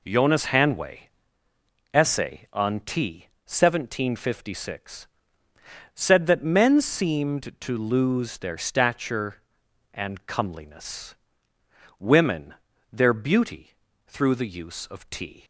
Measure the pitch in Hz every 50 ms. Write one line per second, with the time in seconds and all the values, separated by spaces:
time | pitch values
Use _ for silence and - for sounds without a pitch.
0 | _ 85 98 120 131 143 160 143 - - - 131 143 151 120 78 76 65 - -
1 | - _ _ _ _ _ _ _ _ _ _ _ _ _ _ _ _ _ - 147
2 | 156 - - 107 85 65 - - - _ _ 101 101 101 104 104 - - - 170
3 | 139 92 80 87 - _ _ _ _ - - - 175 175 165 170 131 110 - -
4 | 131 127 120 - - 131 113 - - 107 92 - - - 82 69 _ - - -
5 | - _ _ _ _ _ _ _ _ _ _ _ _ - - - - _ _ -
6 | - - 190 185 165 160 175 127 131 160 170 196 226 262 285 294 - - - -
7 | 196 165 151 147 147 143 143 139 - - - _ - - 123 113 110 110 123 131
8 | 131 127 127 123 123 113 - - - 90 82 85 - - - 135 123 120 117 -
9 | - - 120 107 104 104 101 _ _ _ _ _ _ _ _ _ _ _ _ -
10 | 101 98 98 92 _ - - - 107 95 82 80 76 73 73 76 - - - -
11 | - - - _ _ _ _ _ _ _ _ _ _ _ _ _ - - _ _
12 | 95 104 139 165 165 135 90 78 71 73 - _ _ _ _ _ _ _ - 110
13 | 127 123 117 110 104 135 180 233 233 - 92 - - _ _ _ _ _ _ _
14 | _ _ - - 143 135 127 120 127 104 87 87 82 85 - - - - 95 87
15 | - _ - - 92 76 - - _